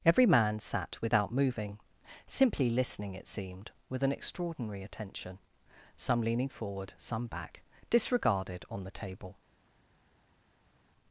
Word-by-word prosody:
Every 170 +10 +6
man 110 - +4
sat - - -2
without 110 -2 +1
moving, 120 -6 -1 0.5
simply 185 - +5
listening, 115 -5 0
it 95 - -11
seemed, 95 +1 0 0.2
with 130 0 -6
an 135 0 +2
extraordinary 140 - -2
attention; 95 -2 -9 0.6
some 120 -2 +2
leaning 120 +4 -1
forward, 100 -6 -8
some 120 +1 +1
back, - - -10 0.3
disregarded 100 - +3
on 100 - -6
the 95 - -9
table. 95 -2 -9
110 Hz, 120 wpm, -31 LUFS, 100-130 Hz, 0.6 s, Every